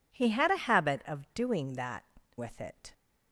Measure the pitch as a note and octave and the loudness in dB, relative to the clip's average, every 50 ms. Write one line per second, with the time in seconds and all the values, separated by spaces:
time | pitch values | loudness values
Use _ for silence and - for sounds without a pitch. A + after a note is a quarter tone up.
0 | _ _ _ - B3 A#3 G#3+ B3+ D4+ E4+ G4 E4+ - - A3+ F#3+ D#3 D3 C#3 - | _ _ _ 0 2 2 4 4 2 2 2 0 2 4 4 4 4 4 0 0
1 | - - D#3 C#3+ C#3 _ _ - A#3+ B3+ A#3 E3 C3+ C3+ C3 B2+ B2 B2 A#2 - | -4 -8 -8 -8 -10 _ _ -2 0 0 0 -2 -2 -4 -4 -4 -6 -6 -6 -10
2 | - _ _ - _ _ _ - A#2+ A2 - - G#2+ E2+ - _ - - - _ | -12 _ _ -20 _ _ _ -8 -8 -8 -8 -10 -10 -10 -10 _ -20 -20 -20 _
3 | _ _ _ _ _ _ | _ _ _ _ _ _